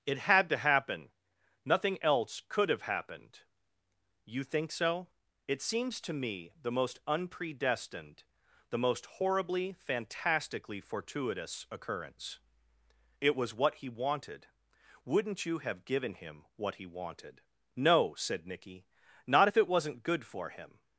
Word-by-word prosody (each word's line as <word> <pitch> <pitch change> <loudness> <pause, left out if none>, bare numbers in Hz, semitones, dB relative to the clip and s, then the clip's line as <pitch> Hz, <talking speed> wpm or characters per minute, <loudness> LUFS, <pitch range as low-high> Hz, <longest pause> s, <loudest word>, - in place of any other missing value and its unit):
It 140 - 0
had 190 -2 +7
to - - +3
happen. 135 - +3 0.5
Nothing 195 -3 +2
else 150 -2 +2
could - - +1
have - - +1
happened."" - - -5 0.8
You 125 +5 -5
think 155 +3 -2
so? 170 +2 0 0.4
It 140 -1 -1
seems 235 - -1
to 170 - -5
me 105 - -5
the 120 -6 -4
most 125 0 -1
unpredestined, 155 - -3 0.5
the 120 - -1
most 125 0 +1 0.2
horribly, 190 0 +1
fantastically 145 - -2
fortuitous - - -5
occurrence."" - - -8 0.8
It 145 +1 +5
was 120 -3 -2
what 140 +7 +3
he 135 - -9
wanted. 130 +4 -4 0.6
Would 215 - +2
n't 200 -4 -4
you 165 -1 -2
have 100 -10 -6
given 130 -7 -2
him 75 -3 -15
what - - -4
he 95 - -12
wanted?"" 85 -1 -11 0.3
No," - - +6
said 80 - -3
Nicky," 95 0 -13 0.4
not 145 +10 +9
if 205 +2 +1
it 220 - +7
was 175 -3 +3
n't 125 -6 -8
good 170 -8 0
for - - -8
him." - - -16
140 Hz, 145 wpm, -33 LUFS, 115-175 Hz, 0.8 s, not